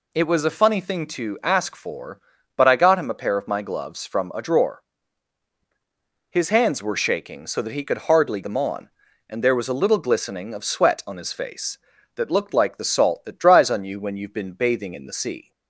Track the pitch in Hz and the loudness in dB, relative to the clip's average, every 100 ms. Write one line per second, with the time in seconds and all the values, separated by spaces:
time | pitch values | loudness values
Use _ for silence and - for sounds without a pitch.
0 | _ 160 160 165 151 - 214 208 180 185 | _ -2 0 2 0 2 2 2 -4 -6
1 | 156 - 110 101 139 185 175 - 90 71 | -6 -6 -6 -4 0 0 -2 -12 -12 -12
2 | 69 101 _ _ _ - 131 127 180 190 | -12 -14 _ _ _ 4 4 6 6 4
3 | 139 110 120 101 98 104 101 82 71 87 | 0 -4 0 -2 0 -4 -2 -6 -6 -10
4 | - 98 92 110 120 160 87 - _ _ | -4 -4 -4 -8 0 2 2 -2 _ _
5 | _ _ _ _ _ _ _ _ _ _ | _ _ _ _ _ _ _ _ _ _
6 | _ _ _ 180 165 220 226 143 104 101 | _ _ _ -4 2 2 2 -2 -4 -4
7 | - 87 - 71 80 - 110 143 139 117 | -2 -2 -6 -16 -8 -6 -6 -8 -4 -6
8 | - 160 135 104 101 113 135 - - _ | 2 2 4 -4 -4 -4 -4 -6 -12 _
9 | _ _ _ 113 131 127 117 131 196 214 | _ _ _ 0 2 2 -2 -2 0 0
10 | 123 110 - 95 104 107 - - 165 - | 2 0 0 -8 -10 -10 -8 2 2 2
11 | - 92 85 - 76 - - - _ _ | -8 -10 -10 -8 -8 -8 -12 -12 _ _
12 | _ - 110 180 202 131 101 - 110 - | _ -6 0 -2 0 2 2 -2 -4 2
13 | 101 - - - 175 175 123 110 95 98 | 2 2 -10 2 8 8 6 -2 -4 -6
14 | 101 101 101 107 95 90 120 117 98 80 | -6 -6 -6 -6 -8 -2 0 0 -4 -12
15 | 67 - 120 69 - _ | -12 -8 -8 -8 -14 _